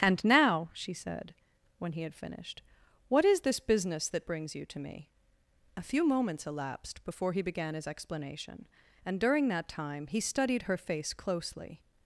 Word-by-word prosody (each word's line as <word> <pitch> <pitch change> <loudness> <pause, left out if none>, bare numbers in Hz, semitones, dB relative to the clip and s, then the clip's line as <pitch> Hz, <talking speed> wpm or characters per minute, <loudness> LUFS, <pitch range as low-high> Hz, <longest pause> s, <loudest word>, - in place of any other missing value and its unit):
"And 190 -2 +6
now," 235 - +7
she 185 - -6
said, 85 - -9 0.4
when 175 - -5
he 165 0 -7
had 160 -1 -7
finished, - - -11 0.4
"what 275 +4 +6
is 395 -2 +7
this 265 -5 +2
business 185 -8 +1
that 170 - -4
brings 155 -3 -6
you - - -8
to - - -11
me?" 145 +1 -12 0.7
A - - -7
few 300 +5 +1
moments 245 - +1
elapsed 145 -3 -7
before 185 +1 -3
he 195 +1 0
began 170 -4 -4
his 155 - -7
explanation, 150 -1 -9 0.4
and 185 +1 -3
during 275 +5 +4
that 170 -8 -1
time 145 -1 -7
he 220 - -1
studied 255 +2 +1
her 190 -2 0
face 155 -4 -4
closely. 175 -4 -6
175 Hz, 175 wpm, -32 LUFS, 155-230 Hz, 0.7 s, now